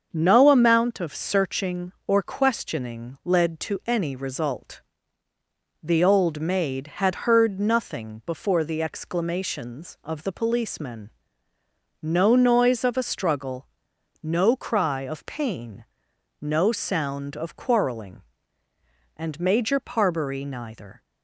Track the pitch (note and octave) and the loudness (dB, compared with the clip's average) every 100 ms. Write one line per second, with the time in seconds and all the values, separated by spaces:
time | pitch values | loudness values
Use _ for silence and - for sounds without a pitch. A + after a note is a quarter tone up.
0 | _ D#3+ E3+ A3+ C#4+ C4+ A#3 A#3 A#3+ - | _ 0 4 8 8 8 6 4 2 -4
1 | E3 - - G3 F#3+ - F#3 F3+ F3+ _ | -8 -6 0 0 0 -2 -4 -4 -8 _
2 | - G3 - - C4+ - - D3 B2 A#2 | 0 0 0 0 2 2 -6 -4 -4 -8
3 | A#2+ C3+ F3 F3+ E3+ D#3+ - G3+ - A#3+ | -12 -10 2 2 2 -2 -6 -4 -2 -2
4 | D#3 B2+ C3+ C3 D3+ B2+ - - _ _ | -2 -4 -6 -2 -2 -2 -8 -20 _ _
5 | _ _ _ _ _ _ _ _ D#3 D#3+ | _ _ _ _ _ _ _ _ -2 2
6 | F3+ G3+ F3 D3 D#3+ F#3+ D3 C3 D3 - | 4 4 2 0 -2 0 -2 -4 -8 -2
7 | F#3+ - - A3+ A3+ F#3+ G#3 A#3 - C3 | -2 0 2 4 4 0 0 0 -2 -10
8 | A2 G#2+ - E3 - F3 D#3 D#3 D#3+ - | -8 -10 -8 -4 0 0 0 -2 -4 -6
9 | - F3 E3+ F3 F3+ - B2 A#2+ F3 - | -6 -4 -2 -4 -4 -8 -8 -10 -14 -14
10 | - D#3 F3 - A3+ A#3+ A#3 - C#3 A2+ | -8 -6 -6 -2 -2 0 -2 -6 -8 -8
11 | G2+ _ _ _ _ _ _ _ _ _ | -14 _ _ _ _ _ _ _ _ _
12 | D#3 E3+ G3+ B3+ B3 A#3+ A#3+ B3+ B3 B3 | -2 2 4 6 6 6 4 2 0 -2
13 | B3 - F3+ C#3+ C#3 B2+ _ _ _ _ | -4 -2 0 0 -4 -8 _ _ _ _
14 | _ _ D#3 E3+ G3 C4 - A3 D#3+ C3+ | _ _ -2 2 4 2 0 0 0 -2
15 | C3+ D3+ - - C#4 D3 A#2 G#2 - _ | -4 -8 -10 -4 -4 -4 -8 -12 -16 _
16 | _ _ _ _ D3+ D#3 G3 A#3 - F3 | _ _ _ _ -2 2 2 0 -2 -2
17 | C#3+ C#3 C#3+ A#2+ E3+ - - A#3 D3 A2+ | -2 -4 -6 -6 -8 -8 0 2 2 -2
18 | G2 - _ _ _ _ _ _ _ _ | -10 -16 _ _ _ _ _ _ _ _
19 | _ - D#3+ D3 F3+ A3 A3 C#4 - - | _ -8 -6 -2 2 2 2 -2 0 0
20 | G3 E3 C#3 C#3 C#3 B2+ A2+ A2+ G2+ - | 2 0 -4 -4 -6 -8 -8 -12 -16 -18
21 | _ _ | _ _